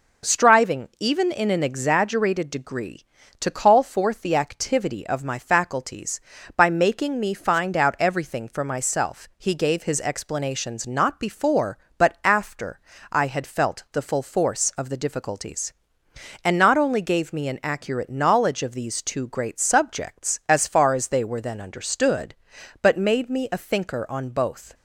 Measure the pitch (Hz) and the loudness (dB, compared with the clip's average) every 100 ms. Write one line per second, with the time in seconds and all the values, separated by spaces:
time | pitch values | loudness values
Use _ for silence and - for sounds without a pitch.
0 | _ _ - - 233 220 220 135 113 _ | _ _ -4 4 6 6 4 -2 -6 _
1 | 220 294 359 330 214 180 143 131 131 160 | -2 0 0 0 0 0 0 -2 2 2
2 | 208 226 208 185 151 147 127 131 101 58 | 2 0 0 0 -4 -8 -8 -8 -8 -12
3 | _ _ - _ - - 208 226 269 - | _ _ -20 _ -6 2 6 6 6 -2
4 | 202 226 180 156 147 - - 262 185 113 | -2 -2 0 0 0 -8 -2 0 0 -6
5 | - 131 139 123 - 175 175 131 - 104 | -4 -4 -4 -8 2 2 2 -8 -10 -12
6 | - - _ - - - 175 170 180 - | -10 -12 _ -20 -6 2 4 6 2 2
7 | 285 262 202 196 - 165 185 180 143 - | -4 -2 -4 -2 0 0 0 2 0 2
8 | 175 185 156 123 113 - 143 131 - 165 | 0 0 -6 -8 -8 -6 -6 -4 -4 -2
9 | 98 - - _ 190 165 151 170 - 143 | -4 -6 -20 _ -4 0 0 0 -2 -2
10 | - - - 151 139 135 123 117 120 131 | -4 -6 -6 -4 -4 -4 -8 -8 -6 0
11 | 214 - 214 - 294 285 107 - _ _ | -2 -2 -8 -2 0 2 0 -6 _ _
12 | 175 - 185 208 - - 98 - _ - | 2 4 2 2 0 -12 -12 -12 _ -20
13 | - 143 143 143 139 - 131 - - 151 | -4 0 0 -2 -6 -2 -2 -2 -6 -6
14 | - 143 - 190 147 - - - 127 135 | -2 -4 -2 0 0 0 -4 -4 -8 -4
15 | 143 131 - 101 - - - _ _ _ | -4 -6 -8 -10 -10 -10 -12 _ _ _
16 | _ - - - 175 175 190 277 285 233 | _ -20 -20 -4 0 4 4 6 2 0
17 | 175 170 160 156 139 127 151 147 - 127 | 0 0 0 -6 -6 -4 -6 -6 -4 -6
18 | 123 131 151 226 214 135 127 127 117 - | -4 0 4 4 2 -2 -6 -6 -6 -6
19 | - 139 123 - 117 - - 254 294 - | -6 -6 -6 -6 -6 -4 2 2 2 -8
20 | - _ - - - 151 - 165 139 131 | -10 _ -8 -6 2 2 4 4 4 2
21 | 123 135 110 117 117 110 98 123 - - | 0 -2 -2 -6 -6 -8 -12 -12 -8 0
22 | 269 135 69 - _ - - - 196 180 | 2 0 -4 -16 _ -20 -20 2 2 4
23 | 202 240 247 262 254 185 - 208 180 123 | 2 0 0 -4 -4 -8 -2 -4 -2 -6
24 | - 135 127 127 120 - - - | -6 -6 -4 -2 -2 -4 -20 -20